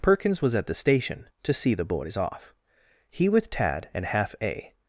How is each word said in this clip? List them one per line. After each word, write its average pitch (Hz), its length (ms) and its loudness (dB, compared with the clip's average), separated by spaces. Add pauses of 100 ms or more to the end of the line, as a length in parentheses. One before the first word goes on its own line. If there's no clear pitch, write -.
Perkins 196 400 2
was 120 140 2
at 98 100 0
the 85 80 -4
station - 560 0 (120)
to 147 100 -2
see 120 220 2
the 90 100 -2
boys 85 320 -4
off. - 380 -6 (560)
He, 180 180 0
with 220 220 2
Tad 80 420 -2
and 90 140 -4
half 104 340 -2
a - 340 -6 (140)